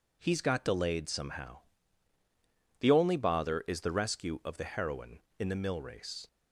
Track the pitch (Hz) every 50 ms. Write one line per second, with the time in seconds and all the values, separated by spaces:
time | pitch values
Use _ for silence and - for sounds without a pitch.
0 | _ _ _ _ - 170 175 160 - 139 131 123 - - 98 90 90 85 85 82
1 | 78 - - - 71 69 - 76 67 60 58 - _ _ _ _ _ _ _ _
2 | _ _ _ _ _ _ _ _ _ _ _ _ _ _ _ _ - 127 143 156
3 | 175 180 180 151 120 87 85 82 78 80 80 85 - - 92 87 - 90 82 101
4 | 104 104 - - - 87 80 - _ 80 85 - 92 - - - 92 78 71 65
5 | 60 60 58 - _ _ _ _ 107 92 95 98 95 98 92 80 67 64 57 -
6 | - - - - - _ _ _ _ _